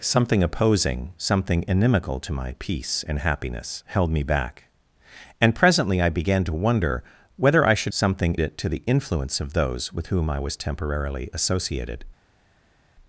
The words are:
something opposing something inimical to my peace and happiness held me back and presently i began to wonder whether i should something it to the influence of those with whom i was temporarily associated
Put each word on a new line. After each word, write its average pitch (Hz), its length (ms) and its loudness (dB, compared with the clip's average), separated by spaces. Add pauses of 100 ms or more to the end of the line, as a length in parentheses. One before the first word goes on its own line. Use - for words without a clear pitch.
something 117 380 2
opposing 85 760 2
something 95 480 0
inimical 95 540 2
to - 120 -8
my 64 240 -6
peace - 500 -6
and 73 120 -4
happiness 67 680 -4
held 87 260 0
me 76 120 2
back 69 400 -2 (760)
and 113 140 6
presently 117 480 4
i 85 80 4
began 90 360 0
to 82 80 -2
wonder 85 500 0 (320)
whether 147 280 4
i 110 120 6
should - 180 -6
something 95 480 0
it 78 180 -2
to 101 100 -4
the - 180 -2
influence 98 540 0
of 69 140 -6
those 64 380 -2
with - 160 -6
whom 82 220 0
i 69 80 -2
was 69 180 -6
temporarily 71 800 -4
associated 67 720 -4 (1040)